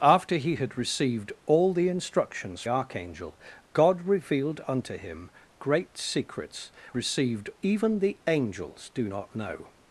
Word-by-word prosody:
After 185 -1 +7
he 165 +2 0
had 130 -2 -4
received 120 -3 0
all 175 +5 +6
the 175 0 +3
instructions 135 - -2
archangel, 120 - -4 0.3
God 175 +3 +6
revealed 155 -6 0
unto 130 -2 -3
him 85 +3 -13 0.3
great - - 0
secrets, - - -4 0.3
received 120 -4 0
even 215 +1 +2
the 195 +1 +1
angels 120 - -1
do 120 -5 -1
not 100 +2 -8
know. 110 -2 -8
140 Hz, 125 wpm, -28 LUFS, 110-180 Hz, 0.3 s, After